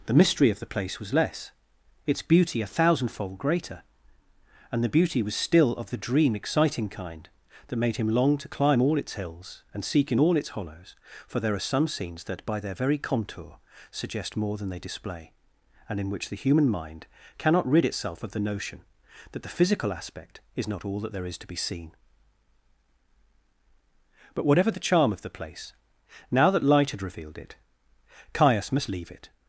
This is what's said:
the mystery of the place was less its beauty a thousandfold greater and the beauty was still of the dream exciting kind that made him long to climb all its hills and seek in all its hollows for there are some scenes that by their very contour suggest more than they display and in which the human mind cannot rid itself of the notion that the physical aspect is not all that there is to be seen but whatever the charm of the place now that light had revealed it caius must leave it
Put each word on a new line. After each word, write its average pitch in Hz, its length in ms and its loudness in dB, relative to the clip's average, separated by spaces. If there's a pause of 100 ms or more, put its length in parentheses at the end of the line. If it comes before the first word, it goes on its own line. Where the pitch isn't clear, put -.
the 117 60 0
mystery 143 360 6
of 98 100 -2
the - 60 -8
place - 340 -6
was 104 140 -6
less - 380 0 (560)
its 139 160 0
beauty 170 380 4
a 101 60 -4
thousandfold 123 720 0
greater 147 460 -4 (880)
and 117 120 0
the 117 60 2
beauty 151 320 2
was 104 140 -2
still 147 380 4
of - 180 -6
the 120 60 -4
dream 123 380 2
exciting 123 540 0
kind 82 400 -12 (380)
that - 80 -6
made 117 220 0
him 110 120 0
long 135 300 4
to - 80 -12
climb 143 340 2
all 147 160 4
its - 160 -6
hills 87 480 -10 (140)
and 104 100 -6
seek 143 260 2
in 120 80 4
all 165 200 6
its - 120 -2
hollows 85 460 -10 (320)
for 117 140 -4
there 107 120 0
are 95 140 -4
some 139 180 2
scenes 87 380 -8
that - 220 -8
by 107 160 -4
their 98 120 -6
very 135 240 0
contour 101 600 -6 (340)
suggest - 460 -8
more 104 180 -2
than 101 140 -6
they 90 100 -6
display 85 540 -12 (560)
and 101 100 -4
in 98 100 -2
which - 200 -6
the 98 80 -6
human 143 320 4
mind 80 360 -6 (320)
cannot 156 300 2
rid 160 160 4
itself - 400 -4
of 104 80 -10
the 107 80 -4
notion 101 440 -6 (480)
that 120 100 -8
the - 140 -14
physical 180 360 2
aspect - 480 -12 (160)
is 107 120 -4
not 104 180 -6
all 101 160 -4
that 107 100 -6
there 95 140 -6
is 90 120 -8
to - 100 -16
be 90 80 -10
seen 85 360 -8 (2500)
but - 120 -2
whatever 175 260 6
the - 80 -10
charm 151 320 4
of - 120 -6
the - 60 -8
place - 440 -12 (580)
now 135 200 6
that 190 120 0
light 143 280 4
had 98 100 -8
revealed 80 360 -10
it - 180 -16 (760)
caius 120 400 2
must 117 160 -2
leave 90 240 -6
it - 180 -20 (180)